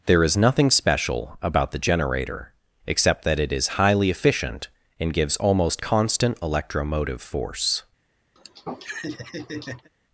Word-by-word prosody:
There 85 -2 +6
is 80 -1 +3
nothing 130 +7 +4
special 90 - +2
about - - 0
the - - -7
generator 65 -7 -2 0.3
except - - +2
that 80 -1 0
it 75 -2 -2
is 65 -2 -1
highly 100 -1 +4
efficient 90 - -1 0.3
and 80 -1 -3
gives 75 -3 +1
almost 95 -5 +1
constant 110 +2 +1
electromotive 75 -4 -4
force. - - -3
80 Hz, 110 wpm, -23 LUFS, 75-100 Hz, 0.3 s, There